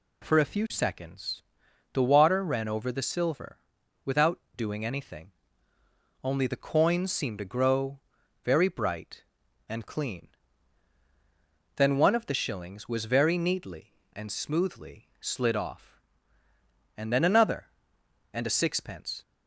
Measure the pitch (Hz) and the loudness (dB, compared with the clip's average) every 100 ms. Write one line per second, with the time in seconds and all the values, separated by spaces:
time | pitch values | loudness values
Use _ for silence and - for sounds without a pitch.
0 | _ _ - 156 147 208 220 - 107 - | _ _ 2 2 4 -2 -4 -2 -2 -4
1 | 85 92 - - _ _ _ _ _ - | -16 -12 -12 -12 _ _ _ _ _ -2
2 | 127 143 156 190 185 120 107 110 123 127 | 6 6 6 4 -2 -4 -2 -2 -2 -4
3 | - - 170 151 - - _ _ _ _ | -4 -2 -2 -4 -12 -16 _ _ _ _
4 | - 135 156 180 _ - 107 104 110 139 | -2 2 2 2 _ -6 -4 -2 -4 -6
5 | - 78 87 _ _ _ _ _ _ _ | -8 -14 -14 _ _ _ _ _ _ _
6 | _ _ 131 139 127 - - 156 160 175 | _ _ -4 0 0 -2 0 4 4 2
7 | 185 - 135 104 98 123 131 135 135 139 | -2 -4 -4 -6 -6 0 2 2 -2 -8
8 | _ _ _ _ - 143 185 - 101 85 | _ _ _ _ 0 2 2 0 -2 -2
9 | - - _ _ _ _ - 113 - - | -10 -20 _ _ _ _ -8 -8 -6 -6
10 | 139 90 - _ _ _ _ _ _ _ | -6 -8 -14 _ _ _ _ _ _ _
11 | _ _ _ _ _ _ _ - 139 139 | _ _ _ _ _ _ _ 0 2 6
12 | 165 226 - 131 - 98 87 98 - 117 | 4 4 -2 -4 -4 -6 -8 -12 -6 -4
13 | 110 127 156 175 170 185 98 82 - _ | 2 2 4 2 0 -2 -6 -12 -14 _
14 | _ - 107 - - 156 185 - 76 71 | _ -10 -8 -8 -2 0 0 -4 -14 -16
15 | _ _ - - 120 110 85 - - _ | _ _ -8 0 0 0 -4 -8 -20 _
16 | _ _ _ _ _ _ _ _ _ - | _ _ _ _ _ _ _ _ _ -10
17 | 110 123 170 220 202 - - _ _ _ | 0 2 4 4 4 0 -8 _ _ _
18 | _ _ _ 113 113 - - - - 90 | _ _ _ -6 -2 0 0 -2 -8 -12
19 | - - _ _ | -12 -14 _ _